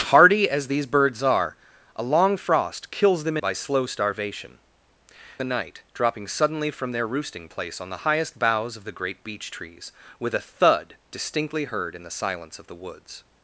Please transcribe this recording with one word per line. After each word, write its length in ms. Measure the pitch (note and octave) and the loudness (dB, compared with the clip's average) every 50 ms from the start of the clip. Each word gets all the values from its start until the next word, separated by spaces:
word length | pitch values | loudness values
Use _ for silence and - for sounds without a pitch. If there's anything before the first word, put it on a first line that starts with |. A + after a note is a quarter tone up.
| - | 0
Hardy 460 | - - D3 E3+ F3+ G3+ G#3+ G3+ - | 6 10 10 10 10 10 6 2 0
as 180 | C#3 D3 C3+ | 0 -2 -2
these 180 | B2+ C#3 C#3+ C#3+ | -2 -2 -2 -2
birds 380 | B2 C#3 C#3+ C#3 C#3 A#2 A2 C3+ | 2 2 4 4 4 2 0 2
are, 320 | C3+ A#2+ G2 F2 D#2+ - _ _ - - - _ _ _ | 2 4 4 2 0 -4 _ _ -20 -20 -20 _ _ _
a 80 | - A#2+ | -6 -2
long 340 | B2+ C#3+ E3 F#3 G3 G3+ | 2 4 4 4 4 2
frost 540 | - - - E3 C#3 G2+ F2 - - - _ | -2 0 2 2 2 2 -2 -6 -12 -14 _
kills 320 | - - G#3 G3+ F#3 D#3+ D3+ | 0 4 4 4 4 4 -2
them 140 | D#3+ D#3 | -2 -4
by 160 | D#3 G2 F#2+ F#2+ | -2 -2 -2 -4
slow 340 | - - - C#3 C3+ B2+ | -4 -4 0 0 0 0
starvation. 720 | B2 - - G#2 G#2 G2+ G#2+ G#2 G#2 G2 - - - B1+ _ _ _ _ _ _ _ _ _ _ _ - - - - - - | 0 -2 -2 0 0 0 -2 -6 -6 -6 -10 -14 -16 -18 _ _ _ _ _ _ _ _ _ _ _ -20 -20 -20 -20 -8 -6
The 60 | C3 | -4
night, 380 | B2+ B2+ A#2 F2 E2+ _ - _ _ _ | -2 -2 -4 -4 -6 _ -20 _ _ _
dropping 340 | - B2 A#2 - A2 G2+ | 0 0 0 0 -2 -10
suddenly 420 | F#2+ - - D#3 D3+ D#3 D#3 D3+ D3+ | -10 0 0 0 2 2 -2 -4 -4
from 220 | C#3+ - C3+ B2 | -4 -6 -6 -4
their 160 | A#2+ A#2 A#2 | -2 -2 -2
roosting 400 | A2 A#2+ D3 D3 - - F2+ E2 | -2 -2 -4 -6 -6 -12 -14 -16
place 320 | D#2+ - - F2+ F2 - - | -12 -8 -8 -8 -8 -8 -10
on 100 | F#2 F#2 | -10 -10
the 140 | F#2 F2 - | -10 -4 -2
highest 340 | D#3 D3+ D#3 D#3+ - _ | -2 0 0 -2 -6 _
boughs 380 | A2+ A#2 A2+ A2+ G#2+ A2 A#2+ A2 | -2 0 0 0 0 -2 -6 -10
of 80 | A2 G2 | -10 -12
the 80 | G#2+ | -14
great 320 | F2+ - F#2 F#2 G2 _ _ | -8 -6 -6 -8 -8 _ _
beech 260 | A2 G#2+ - - - | -14 -12 -12 -12 -12
trees, 420 | - - F2+ E2 E2+ E2+ - - _ - - - - _ | -12 -12 -14 -16 -16 -18 -20 -20 _ -20 -20 -20 -12 _
with 140 | A#2+ A#2 A2+ | -4 -2 -2
a 100 | G2+ - | -4 -4
thud 520 | - _ - F3 E3 A#2+ D#2+ E2 _ - _ _ _ | -8 _ 4 4 6 6 4 -2 _ -20 _ _ _
distinctly 540 | - - - - - D#3 D#3 D3 - D#3 D3 | -12 -10 -10 -4 -4 -4 -4 -2 -4 -6 -6
heard 300 | A#2+ A2+ G2+ F2+ E2+ E2 | -4 -4 -4 -4 -4 -8
in 80 | F2 F2 | -12 -12
the 60 | E2+ | -12
silence 500 | - - A2 G2 F#2 E2+ E2 D#2 - - | -8 -4 -4 -4 -4 -6 -10 -14 -16 -18
of 60 | E2 | -16
the 100 | - F#2 | -16 -14
woods. 480 | E2+ F#2 F2+ D#2+ D#2 _ - - - _ _ _ _ | -12 -10 -12 -12 -12 _ -20 -20 -20 _ _ _ _